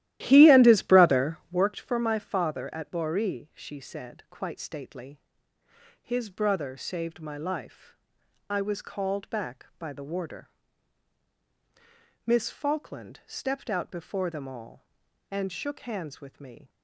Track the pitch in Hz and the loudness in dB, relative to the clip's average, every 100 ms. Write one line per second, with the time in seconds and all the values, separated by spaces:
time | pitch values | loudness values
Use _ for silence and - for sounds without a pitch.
0 | _ _ - 277 311 262 240 214 - 185 | _ _ 6 10 12 10 10 6 8 8
1 | 175 127 143 165 _ 175 202 - - 240 | 8 4 0 -6 _ -2 -2 -2 -6 -4
2 | 233 220 - 196 170 135 127 160 156 170 | -2 -4 -2 -2 -2 -4 -10 -10 -8 -4
3 | 160 175 220 131 147 - - 147 - 156 | -2 -2 -4 -6 -12 -20 -16 -14 -12 -12
4 | 123 - _ - 180 - - 151 135 127 | -12 -16 _ -10 -10 -10 -12 -12 -12 -14
5 | 131 143 _ _ _ _ _ _ - _ | -14 -18 _ _ _ _ _ _ -20 _
6 | _ 247 220 180 208 190 135 135 - 175 | _ -6 -6 -4 -2 0 -4 -10 -8 -6
7 | 165 165 156 147 170 170 110 - - _ | -8 -8 -12 -8 -6 -6 -8 -20 -20 _
8 | _ _ _ _ _ 202 202 202 - - | _ _ _ _ _ -4 -4 -6 -8 -6
9 | 190 202 - 220 147 123 - _ 160 131 | -4 -4 -4 -6 -6 -10 -20 _ -10 -10
10 | 139 175 165 101 - _ _ _ _ _ | -8 -6 -8 -12 -16 _ _ _ _ _
11 | _ _ _ _ _ _ _ _ _ _ | _ _ _ _ _ _ _ _ _ _
12 | _ _ - 233 - - 285 302 - 127 | _ _ 0 0 0 -6 -4 -4 -6 -14
13 | 101 - - - - 269 - 185 - 175 | -14 -18 -16 -10 -6 -6 -4 -6 -6 -10
14 | - 196 180 156 135 131 117 127 _ _ | -8 -4 -4 -6 -10 -12 -14 -20 _ _
15 | _ _ _ 196 190 - 285 294 - 208 | _ _ _ -6 -6 -6 -10 -10 -10 -8
16 | 156 - 135 _ 139 120 127 _ | -8 -12 -18 _ -18 -18 -20 _